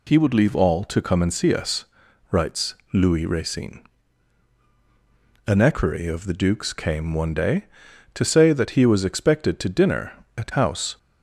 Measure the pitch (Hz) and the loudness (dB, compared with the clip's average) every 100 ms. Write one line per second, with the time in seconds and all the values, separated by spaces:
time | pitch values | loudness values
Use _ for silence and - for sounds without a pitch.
0 | - 151 151 117 104 - 92 85 - 113 | 2 2 4 2 2 2 2 0 -2 -4
1 | - 90 87 - 175 - - - - _ | 0 0 0 0 0 -2 -4 -8 -10 _
2 | _ _ _ 90 78 - - - _ 101 | _ _ _ -2 -2 -6 -10 -10 _ 0
3 | 90 82 87 80 78 - - - _ _ | 2 0 -2 -4 -6 -10 -12 -16 _ _
4 | _ _ _ _ _ _ _ _ _ _ | _ _ _ _ _ _ _ _ _ _
5 | _ _ _ _ - 101 123 - 92 - | _ _ _ _ 0 4 4 2 -4 -4
6 | 85 82 98 87 95 107 - - - 78 | -6 -6 -6 -2 0 0 -6 -6 -4 -4
7 | 80 80 80 78 87 175 - - - - | -4 -4 -2 -2 -2 -2 -6 -20 -20 -20
8 | _ - 123 160 160 147 107 - 123 104 | _ -6 0 4 4 4 0 4 4 4
9 | 95 - - 151 - 82 95 95 185 62 | 0 0 0 0 -2 -4 -4 2 2 0
10 | - - _ - - - 104 87 - - | -6 -18 _ -12 -6 -2 -2 -2 -10 -12
11 | _ _ | _ _